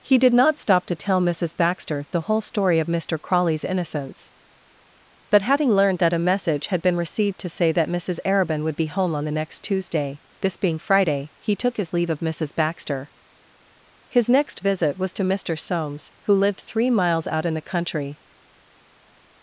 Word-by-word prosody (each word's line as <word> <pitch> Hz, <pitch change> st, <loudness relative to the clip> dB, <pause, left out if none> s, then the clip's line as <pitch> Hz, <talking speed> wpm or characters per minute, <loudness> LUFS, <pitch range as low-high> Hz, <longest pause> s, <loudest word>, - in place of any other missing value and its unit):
He 265 Hz, -, +4 dB
did 250 Hz, -1 st, +5 dB
not 265 Hz, +5 st, +5 dB
stop 185 Hz, -8 st, +2 dB
to 175 Hz, -, 0 dB
tell 185 Hz, +3 st, +1 dB
Missus 175 Hz, -2 st, 0 dB
Baxter 165 Hz, -4 st, -1 dB
the 170 Hz, -, -1 dB
whole 215 Hz, +7 st, 0 dB
story 190 Hz, -6 st, +1 dB
of 160 Hz, -, -1 dB
Mister 165 Hz, -1 st, -1 dB
Crawley's 170 Hz, -2 st, 0 dB
innocence; 160 Hz, -7 st, -4 dB, 1.0 s
but 205 Hz, -1 st, +6 dB
having 275 Hz, +2 st, +2 dB
learned 195 Hz, -2 st, +3 dB
that 170 Hz, -1 st, +3 dB
a 170 Hz, +1 st, 0 dB
message 175 Hz, -6 st, +1 dB
had 180 Hz, -4 st, -1 dB
been 180 Hz, -1 st, +2 dB
received 195 Hz, +4 st, -1 dB
to 180 Hz, -, -2 dB
say 165 Hz, -1 st, +1 dB
that 165 Hz, -2 st, +1 dB
Missus 175 Hz, 0 st, -2 dB
Arabin 185 Hz, -6 st, +1 dB
would 155 Hz, -1 st, -3 dB
be 160 Hz, -, +1 dB
home 180 Hz, +1 st, -1 dB
on 145 Hz, 0 st, -3 dB
the 150 Hz, 0 st, -3 dB
next 155 Hz, 0 st, -4 dB
Tuesday, 155 Hz, -8 st, -2 dB, 0.2 s
this 190 Hz, -1 st, -1 dB
being 170 Hz, -5 st, -1 dB
Friday, 155 Hz, -6 st, +1 dB
he 210 Hz, -, -1 dB
took 245 Hz, +3 st, -1 dB
his 190 Hz, -6 st, -3 dB
leave 175 Hz, -1 st, 0 dB
of 160 Hz, -1 st, -3 dB
Missus 160 Hz, -2 st, -3 dB
Baxter. 155 Hz, -3 st, -2 dB, 1.0 s
His 240 Hz, -2 st, +2 dB
next 275 Hz, -5 st, +2 dB
visit 185 Hz, -6 st, +1 dB
was 190 Hz, 0 st, -2 dB
to 195 Hz, -, -2 dB
Mister 185 Hz, -4 st, -1 dB
Soames, 155 Hz, -3 st, -3 dB
who 205 Hz, -, +3 dB
lived 200 Hz, 0 st, +2 dB
three 235 Hz, +3 st, -1 dB
miles 175 Hz, -8 st, +2 dB
out 155 Hz, 0 st, -1 dB
in 165 Hz, -2 st, -1 dB
the 160 Hz, -, -3 dB
country. 155 Hz, -5 st, -4 dB
175 Hz, 190 wpm, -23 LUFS, 160-195 Hz, 1.0 s, but